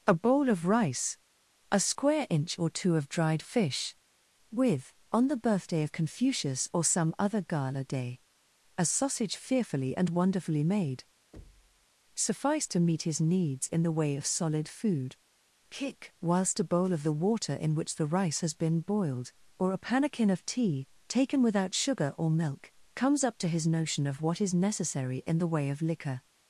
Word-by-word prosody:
A 205 - +8
bowl 255 - +4
of 185 -7 +1
rice, 195 - +2 0.5
a 200 - +5
square 285 - +3
inch 165 0 0
or 165 -2 -1
two 175 +1 +1
of 155 -3 0
dried 160 0 0
fish, 190 - -1 0.6
with, 225 - 0 0.2
on 235 +4 +4
the 295 - 0
birthday 195 -8 0
of 150 - -4
Confucius 165 - -1
or 175 -1 +1
some 165 0 +4
other 205 +1 +1
gala 140 -6 -3
day, 130 -2 -6 0.6
a - - +4
sausage 230 - +1
fearfully 155 - -2
and 180 -1 +1
wonderfully 175 -3 +1
made, 165 -8 0 1.1
suffice 295 +1 +1
to 185 - 0
meet 170 -2 +3
his 160 -3 -2
needs 160 -5 +1
in 165 0 0
the 170 - +1
way 155 -3 0
of 140 - -7
solid 155 -3 0
food; 150 - -3 0.5
kick 275 -2 -9
whilst 180 +4 +2
a - - +3
bowl 175 +2 +1
of 155 -3 -3
the 160 - +2
water 180 0 0
in 155 +2 -1
which 165 - -3
the 160 - -1
rice 175 -1 +1
has 165 -4 -1
been 165 0 0
boiled, 155 -9 -3 0.3
or 185 0 +1
a - - -2
pannikin 240 - +1
of 180 -3 -1
tea, 170 - -1 0.2
taken 270 +3 +2
without 205 -4 +2
sugar 165 - +1
or 165 -1 0
milk, 160 -3 -2 0.2
comes 275 +2 +3
up 230 -2 -2
to 180 - -1
his 165 0 0
notion 160 -3 +1
of 140 +2 -5
what 165 +3 0
is 200 -3 0
necessary 170 -10 0
in 165 0 +2
the 175 0 +1
way 150 -4 -1
of 140 +3 -5
liquor. 150 -6 -3
170 Hz, 175 wpm, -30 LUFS, 155-210 Hz, 1.1 s, A